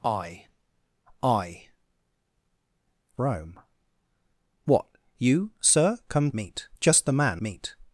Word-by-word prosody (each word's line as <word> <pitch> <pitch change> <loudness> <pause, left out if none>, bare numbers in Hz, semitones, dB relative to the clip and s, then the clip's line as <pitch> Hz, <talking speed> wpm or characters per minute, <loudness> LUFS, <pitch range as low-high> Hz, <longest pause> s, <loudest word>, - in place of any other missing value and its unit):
I 100 -4 -5 0.7
I 105 -10 -2 1.5
Rome 80 +4 -5 1.1
What, - - +2 0.3
you, 155 - +1
Sir, 180 +9 +5
come 145 -1 0
meet? 105 -5 -9
(Just 160 0 +6
the 145 - 0
man 135 - 0
Meet.) 105 -5 -9
120 Hz, 90 wpm, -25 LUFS, 95-145 Hz, 1.5 s, Just